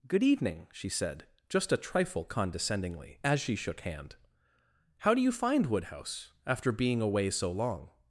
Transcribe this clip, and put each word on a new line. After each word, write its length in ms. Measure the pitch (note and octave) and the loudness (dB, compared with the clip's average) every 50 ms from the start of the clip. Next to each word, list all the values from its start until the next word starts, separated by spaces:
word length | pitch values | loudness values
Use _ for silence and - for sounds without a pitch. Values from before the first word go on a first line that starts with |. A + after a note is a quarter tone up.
| _ | _
"Good 160 | B2+ F3+ G3 B3 | 2 2 4 6
evening!" 440 | C#4 C#4+ - C#3 G2 D#2 D#2+ E2+ _ | 6 4 4 2 -2 -2 -4 -14 _
she 180 | - - - F#2+ | -14 -8 -6 -4
said, 380 | - - G2 E2+ C#2+ D2 - _ _ _ _ | -2 -2 -2 -2 -4 -8 -16 _ _ _ _
just 240 | _ - F#3+ F#3 - | _ 0 0 2 2
a 60 | C3 | 0
trifle 480 | - - - - F#3 F#3 - - E2 E2 | 0 0 -2 0 0 0 0 -2 -6 -6
condescendingly, 920 | - - A#2 G2 F#2 E2+ - - - A2 G2+ F#2 F2+ E2+ E2 - - - - - | -4 -2 -2 -2 -2 -2 -4 -4 -2 -2 -2 -2 -4 -6 -8 -12 -16 -16 -4 0
as 160 | C#3+ D3 C#3 | 2 2 2
she 160 | - - A2 | 2 -2 -2
shook 260 | G2 - G2+ E2 - | -2 -2 -6 -8 -6
hand. 340 | - F#2 D#2 D2 C#2+ D2 - _ _ _ _ _ _ _ _ _ _ _ _ _ _ _ _ | -6 -8 -8 -8 -12 -14 -16 _ _ _ _ _ _ _ _ _ _ _ _ _ _ _ _
"How 160 | _ - G#3 A#3 | _ 2 2 4
do 80 | C4 | 4
you 100 | B3+ C4 | 4 2
find 360 | B3 - B3 A#3+ C#4+ D4 F#3+ | 2 2 0 2 2 2 2
Woodhouse, 680 | B2+ G#2+ G2+ - - - D2 - - - - - - _ _ _ | 2 0 0 0 -4 -12 -10 -10 -10 -10 -10 -12 -16 _ _ _
after 260 | - B2+ - - C3 | -4 -4 0 0 0
being 300 | A2 - B2+ B2 B2 A#2 | 2 2 2 2 2 2
away 280 | A2 G#2 G2+ G#2 G2 G2 | 2 2 2 2 2 2
so 220 | F#2+ - G2+ F2+ | 0 0 -2 -2
long?" 400 | F2 G2 A#2 B2 G2+ D2+ C2+ - _ _ _ _ | -2 0 -2 -2 -2 -4 -8 -16 _ _ _ _